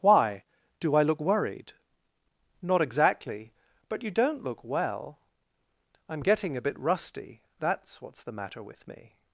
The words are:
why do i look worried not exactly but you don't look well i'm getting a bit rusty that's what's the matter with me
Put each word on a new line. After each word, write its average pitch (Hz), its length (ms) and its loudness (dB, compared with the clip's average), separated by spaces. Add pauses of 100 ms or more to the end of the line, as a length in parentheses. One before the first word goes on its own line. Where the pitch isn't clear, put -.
why 123 440 6 (340)
do 151 160 2
i 151 80 8
look 151 160 2
worried 151 540 -2 (840)
not 180 220 2
exactly 127 720 0 (340)
but - 140 -8
you 226 80 -6
don't 254 340 0
look 123 200 -6
well 135 560 -6 (880)
i'm 151 140 -6
getting 175 340 0
a 120 100 -4
bit 139 120 -4
rusty 117 640 -6 (160)
that's - 420 -6
what's 123 220 -14
the 110 100 -10
matter 104 300 -10
with - 260 -18
me - 240 -18 (220)